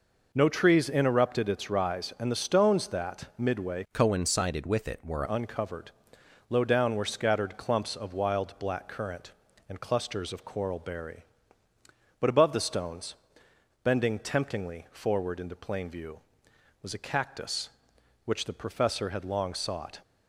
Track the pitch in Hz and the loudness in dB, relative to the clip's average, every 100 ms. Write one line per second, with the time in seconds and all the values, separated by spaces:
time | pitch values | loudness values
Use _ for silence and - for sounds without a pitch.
0 | _ _ _ 135 151 - 180 165 139 139 | _ _ _ 4 4 6 6 6 4 2
1 | 135 120 123 - 104 95 - 101 92 90 | 4 6 4 2 0 -2 0 0 0 -2
2 | - - 120 120 - 185 208 196 - 92 | -8 -6 -4 -2 2 4 6 4 0 -4
3 | 87 - - - 123 113 92 90 92 - | -4 -8 -16 -2 0 0 -2 -4 -6 2
4 | 113 92 87 - 92 78 71 110 - - | 4 4 0 0 0 -2 -2 -2 -2 -10
5 | 80 78 69 110 113 - 104 85 - _ | -6 -4 -2 -2 -4 -6 -6 -8 -14 _
6 | _ - - - _ 120 117 120 120 107 | _ -20 -20 -20 _ 2 4 4 4 2
7 | 101 - 113 107 101 - - 117 104 - | -2 0 2 2 0 -4 0 0 0 -8
8 | 101 92 101 101 95 - 98 92 - - | -6 -2 0 0 -2 -4 -4 -4 -6 -8
9 | 104 87 - _ _ _ - 95 - 120 | -6 -8 -14 _ _ _ -14 -12 0 0
10 | - 104 87 92 - 104 95 87 87 85 | 0 -6 -6 -10 -8 -4 -4 -4 -6 -8
11 | 80 85 _ _ _ _ _ _ _ _ | -10 -14 _ _ _ _ _ _ _ _
12 | _ _ 123 123 156 120 - 101 87 85 | _ _ 4 6 6 4 -2 -4 -4 -8
13 | - - _ _ _ _ _ _ 123 127 | -14 -16 _ _ _ _ _ _ 2 2
14 | 117 107 - 143 139 110 90 85 - - | 2 -2 -2 -2 0 -4 -6 -10 -16 -4
15 | 113 101 90 87 90 87 - 98 90 85 | 0 0 0 -6 -8 -10 -6 -4 -4 -8
16 | 80 76 _ _ _ _ _ _ 98 104 | -10 -14 _ _ _ _ _ _ -12 -12
17 | - 143 131 - - - - _ _ _ | -2 -2 -2 -8 -8 -8 -8 _ _ _
18 | _ _ - 110 - - 110 - 120 - | _ _ -4 -4 -4 -8 -10 0 0 0
19 | 98 98 92 101 95 87 - 87 - - | -4 -4 -2 -2 -2 -4 -6 -6 -8 -14
20 | _ _ | _ _